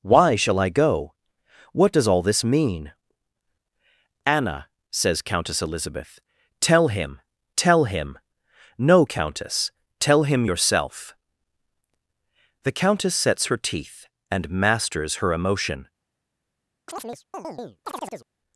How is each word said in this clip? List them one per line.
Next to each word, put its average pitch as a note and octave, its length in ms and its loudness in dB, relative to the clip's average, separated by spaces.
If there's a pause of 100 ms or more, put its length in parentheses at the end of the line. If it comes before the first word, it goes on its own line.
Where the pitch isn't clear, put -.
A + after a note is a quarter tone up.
Why C3+ 320 6
shall G2 240 0
I F#2+ 100 2
go? F2+ 440 0 (600)
What G3+ 200 2
does B2 160 2
all F2+ 140 4
this G2+ 200 0
mean}" A#2 520 0 (1300)
"Anna, A#2+ 420 -2 (220)
says E2+ 300 -2
Countess - 420 -4
Elizabeth, D#2 580 -8 (420)
"tell E3 260 4
him, D#2+ 320 -6 (360)
tell E3 300 4
him!" D2+ 300 -6 (600)
No, D#3 280 6
countess, - 680 -6 (260)
tell D3 240 4
him C#3 240 2
yourself!" F2+ 720 -2 (1500)
The C3+ 100 -2
countess F#3+ 420 0
sets - 300 0
her B2 120 -2
teeth, - 500 -10 (220)
and F2 200 -4
masters F#2+ 720 -2
her F#2 80 0
emotion. E2+ 560 -4 (2750)